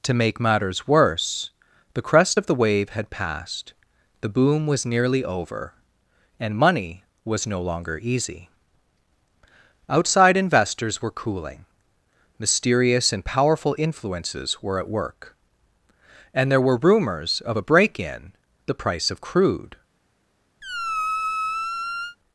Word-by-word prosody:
To 135 Hz, -, 0 dB
make 115 Hz, -2 st, +1 dB
matters 105 Hz, -5 st, 0 dB
worse, -, -, +3 dB, 0.4 s
the -, -, -4 dB
crest 180 Hz, +6 st, +5 dB
of 205 Hz, -, +2 dB
the 170 Hz, -, +1 dB
wave 105 Hz, -4 st, +1 dB
had -, -, -7 dB
passed, -, -, -7 dB, 0.5 s
the 110 Hz, -, -4 dB
boom 145 Hz, +7 st, +2 dB
was 135 Hz, -6 st, 0 dB
nearly 125 Hz, +2 st, 0 dB
over, 90 Hz, -3 st, -8 dB, 0.7 s
and 105 Hz, -2 st, -5 dB
money 95 Hz, -3 st, +2 dB, 0.2 s
was 110 Hz, 0 st, -2 dB
no 95 Hz, -4 st, -4 dB
longer 85 Hz, -2 st, -6 dB
easy. 115 Hz, -8 st, -5 dB, 1.4 s
Outside 185 Hz, +4 st, +6 dB
investors 120 Hz, -, +1 dB
were 115 Hz, -, -4 dB
cooling; 95 Hz, -7 st, -9 dB, 0.7 s
mysterious 125 Hz, 0 st, +3 dB
and 100 Hz, -5 st, -6 dB
powerful 145 Hz, +2 st, +2 dB
influences 100 Hz, -, -5 dB
were 95 Hz, -1 st, -4 dB
at 90 Hz, -, -6 dB
work, -, -, -7 dB, 1.0 s
and 130 Hz, +1 st, +1 dB
there 135 Hz, -1 st, +5 dB
were 130 Hz, -1 st, +3 dB
rumors 160 Hz, -, +2 dB
of 115 Hz, -2 st, -4 dB
a 110 Hz, -, -2 dB
break 175 Hz, -, +5 dB
in -, -, -9 dB, 0.3 s
the -, -, -2 dB
price -, -, -1 dB
of -, -, -10 dB
crude. -, -, 0 dB
120 Hz, 120 wpm, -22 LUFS, 95-140 Hz, 1.4 s, Outside